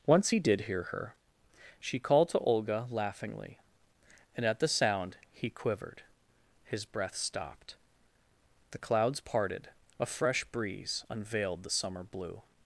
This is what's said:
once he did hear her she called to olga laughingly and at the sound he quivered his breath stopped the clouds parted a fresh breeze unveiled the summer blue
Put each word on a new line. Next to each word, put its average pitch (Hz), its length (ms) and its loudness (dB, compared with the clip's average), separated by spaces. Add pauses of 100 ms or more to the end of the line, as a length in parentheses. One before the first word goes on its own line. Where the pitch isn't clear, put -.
once 170 240 8
he 226 100 4
did 104 240 4
hear 90 220 -4
her - 300 -8 (640)
she - 180 -4
called 147 300 6
to - 100 2
olga 110 500 2
laughingly 104 720 -6 (760)
and 120 100 0
at 110 140 2
the 156 80 4
sound 98 480 0 (160)
he - 180 -6
quivered - 520 -4 (640)
his 104 200 -6
breath 95 320 -6
stopped - 580 -8 (960)
the - 80 -10
clouds 117 400 2
parted 95 520 -2 (300)
a 123 80 0
fresh - 380 -2
breeze 101 640 -6
unveiled 104 540 -4
the 95 80 -12
summer 92 320 -4
blue 92 400 -10 (220)